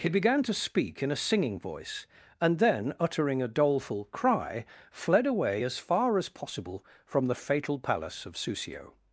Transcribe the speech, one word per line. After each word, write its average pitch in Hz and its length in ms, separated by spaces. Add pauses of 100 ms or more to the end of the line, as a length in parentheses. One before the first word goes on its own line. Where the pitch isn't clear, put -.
He 170 80
began 202 340
to 226 120
speak - 480
in 139 80
a 139 40
singing 135 440
voice, - 480 (340)
and 170 160
then 151 420
uttering 143 440
a 123 40
doleful 131 580
cry, 120 600 (240)
fled 214 380
away 120 360
as 127 160
far 220 400
as 87 100
possible - 560 (200)
from 131 220
the 123 80
fatal 143 460
palace 90 440
of 90 120
Soussio. 69 560 (200)